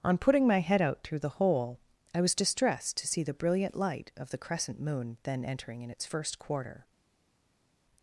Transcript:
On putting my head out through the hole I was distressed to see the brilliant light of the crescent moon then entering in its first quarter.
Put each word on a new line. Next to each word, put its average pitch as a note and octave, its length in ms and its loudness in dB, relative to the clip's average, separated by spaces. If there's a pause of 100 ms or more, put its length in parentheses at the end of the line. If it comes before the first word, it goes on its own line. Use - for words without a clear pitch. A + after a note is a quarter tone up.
On F3+ 140 4
putting C4+ 300 6
my G3 140 6
head F#3 200 4
out C#3+ 220 0
through D3+ 160 -6
the C#3+ 180 -6
hole B2+ 420 2 (360)
I F3 60 2
was F3 120 2
distressed - 640 0
to - 120 -4
see - 140 -2
the C#3+ 120 -2
brilliant F3+ 420 0
light F3+ 400 -4
of C3+ 140 -12
the C3 80 -6
crescent - 420 -6
moon B2+ 440 -4
then B2+ 200 -4
entering B2+ 380 -8
in A#2+ 80 -10
its - 180 -10
first - 340 -6
quarter. - 480 -8 (1160)